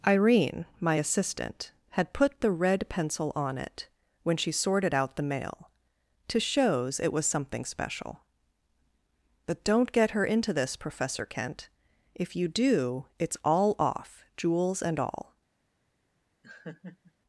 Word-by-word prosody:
Irene, 200 Hz, -1 st, +5 dB
my 165 Hz, -2 st, +2 dB
assistant, 155 Hz, +6 st, -1 dB, 0.2 s
had -, -, -1 dB
put 280 Hz, 0 st, +2 dB
the 225 Hz, -, +4 dB
red 185 Hz, +2 st, +2 dB
pencil 155 Hz, -4 st, -2 dB
on 135 Hz, -3 st, -2 dB
it, -, -, -9 dB, 0.3 s
when 170 Hz, 0 st, +1 dB
she 165 Hz, -, 0 dB
sorted 195 Hz, +2 st, +2 dB
out 135 Hz, -1 st, +1 dB
the 150 Hz, -, -3 dB
mail, 140 Hz, -2 st, -6 dB, 0.6 s
to 230 Hz, -, +2 dB
shows 205 Hz, -, +2 dB
it 165 Hz, -, +1 dB
was 155 Hz, 0 st, -1 dB
something 145 Hz, -3 st, -1 dB
special. -, -, -7 dB, 1.2 s
But 170 Hz, -, -5 dB
don't 235 Hz, +4 st, +4 dB
get 225 Hz, -2 st, +4 dB
her 205 Hz, -3 st, +2 dB
into 220 Hz, -1 st, +1 dB
this, 130 Hz, -4 st, -1 dB
Professor 130 Hz, -4 st, -5 dB
Kent. -, -, -8 dB, 0.5 s
If 180 Hz, 0 st, -6 dB
you 180 Hz, 0 st, 0 dB
do, 160 Hz, -, +1 dB
it's 165 Hz, -1 st, -2 dB
all 190 Hz, +7 st, +4 dB
off, -, -, -2 dB
jewels 180 Hz, +3 st, 0 dB
and 165 Hz, -3 st, -1 dB
all. 130 Hz, -, -5 dB
170 Hz, 135 wpm, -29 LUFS, 150-210 Hz, 1.2 s, Irene